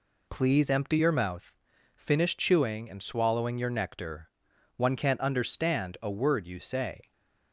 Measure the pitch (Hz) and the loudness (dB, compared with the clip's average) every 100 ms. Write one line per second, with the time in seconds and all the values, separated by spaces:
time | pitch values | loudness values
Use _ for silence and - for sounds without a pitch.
0 | _ _ _ - 131 139 143 135 139 160 | _ _ _ 0 4 4 4 0 2 2
1 | 165 151 101 87 - _ _ _ _ _ | 4 2 -2 -4 -14 _ _ _ _ _
2 | - 147 170 - - 175 120 107 117 98 | 0 2 2 0 4 4 4 -2 -8 -6
3 | - 117 113 117 120 120 120 120 92 - | -4 0 2 2 0 -2 -2 -2 -4 -6
4 | 82 80 82 _ _ _ _ - 123 135 | -10 -10 -14 _ _ _ _ -2 0 2
5 | 143 131 135 127 117 - 165 139 92 - | 0 0 0 0 -2 -2 -2 -2 -4 -6
6 | 107 101 139 127 90 90 - 127 110 - | -6 -2 0 0 -4 -10 -6 -4 -4 -8
7 | _ _ _ _ _ | _ _ _ _ _